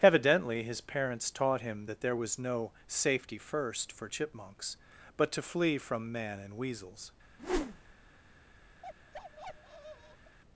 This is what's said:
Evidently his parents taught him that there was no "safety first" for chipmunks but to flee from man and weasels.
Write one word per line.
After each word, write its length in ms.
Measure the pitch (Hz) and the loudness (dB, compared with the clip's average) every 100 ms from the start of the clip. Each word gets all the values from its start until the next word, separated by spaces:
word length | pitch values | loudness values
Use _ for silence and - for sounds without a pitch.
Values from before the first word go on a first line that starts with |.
Evidently 600 | 196 160 131 175 143 117 | 10 10 8 6 4 -4
his 180 | 113 117 | -4 -8
parents 480 | - 143 131 120 - | -4 -2 0 -2 -6
taught 320 | - 135 127 | 2 2 2
him 240 | 117 104 104 | -2 -8 -8
that 180 | 104 | -4
there 140 | 127 | 0
was 240 | 120 113 - | 0 -2 -4
no 360 | 127 120 110 - - | -2 -2 -4 -10 -6
"safety 520 | - 147 131 - 107 | 0 2 2 -2 -14
first" 540 | - 151 127 107 - | -6 -4 -2 -4 -8
for 160 | - 107 | -8 -10
chipmunks 680 | - 151 113 95 98 - - - - - - | -4 -6 -6 -16 -12 -12 -12 -18 -20 -18 0
but 140 | 151 | 0
to 100 | - | 0
flee 360 | - 175 170 139 | -4 2 2 2
from 340 | - 117 113 | -2 -4 -4
man 280 | 117 110 101 | -6 -6 -8
and 180 | 101 104 | -10 -6
weasels. 560 | 131 110 92 95 - - - - 311 359 254 - - - - - - - - - - - 740 - - - - - 740 - - 622 605 605 - - - - - | -6 -6 -12 -16 -18 -20 -20 -14 0 0 0 -10 -20 -20 -20 -20 -20 -20 -20 -20 -20 -18 -18 -18 -16 -16 -16 -14 -14 -14 -20 -20 -18 -18 -20 -20 -20 -20 -20